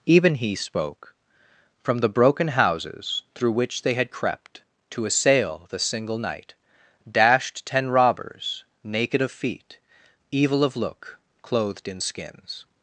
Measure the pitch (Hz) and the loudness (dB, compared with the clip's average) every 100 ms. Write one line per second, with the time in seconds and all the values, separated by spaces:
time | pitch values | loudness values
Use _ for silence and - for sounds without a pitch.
0 | - 175 170 139 113 98 - 90 76 76 | 6 6 6 0 -4 -4 -6 -4 -6 -8
1 | - _ _ _ _ _ _ _ - 120 | -20 _ _ _ _ _ _ _ -4 0
2 | 113 110 123 143 165 131 101 82 - - | 0 4 4 4 -2 2 2 0 -8 -12
3 | - - _ - 120 113 123 - 139 123 | -10 -10 _ -4 -2 0 -4 -4 -4 -2
4 | 120 - 104 - _ - _ _ _ - | -4 -4 -6 -6 _ -20 _ _ _ -6
5 | 107 - 139 135 92 80 85 92 - 113 | -2 2 4 4 2 -6 -10 -8 -6 -6
6 | 110 113 107 76 - _ _ _ _ _ | -6 -6 -6 -8 -14 _ _ _ _ _
7 | 117 110 113 131 - - - 135 131 127 | -4 4 6 6 2 -14 -4 -2 2 4
8 | 123 101 - - - - _ _ 107 107 | 4 2 -8 -12 -12 -12 _ _ -6 -4
9 | 120 131 131 - 131 90 _ - _ _ | 0 0 -2 -4 -8 -8 _ -20 _ _
10 | _ _ _ 139 143 139 143 123 98 - | _ _ _ 0 2 2 0 0 -6 -8
11 | - - _ _ - 117 104 95 - 92 | -20 -20 _ _ -4 -2 -2 -6 -12 -8
12 | - - 80 - - - - _ | -8 -8 -16 -18 -18 -20 -20 _